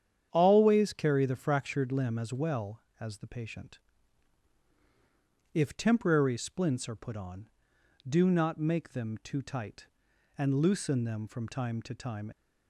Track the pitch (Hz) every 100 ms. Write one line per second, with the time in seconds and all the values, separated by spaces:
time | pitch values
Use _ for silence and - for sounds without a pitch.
0 | _ _ _ 165 185 208 214 214 208 -
1 | 151 139 131 131 - 143 - 143 127 135
2 | 127 113 113 123 160 131 101 110 _ _
3 | 113 101 113 123 113 - 127 - _ _
4 | _ _ _ _ _ _ _ _ _ _
5 | _ _ _ _ _ 170 143 - 214 233
6 | 180 156 139 117 - - 180 127 - 110
7 | - 107 92 92 110 _ _ _ _ _
8 | 127 160 185 175 160 160 156 165 - 127
9 | 110 110 - 143 123 131 101 - - _
10 | _ _ _ - 139 135 165 196 - 131
11 | 117 110 107 123 113 - 120 113 - 120
12 | 127 107 107 - _ _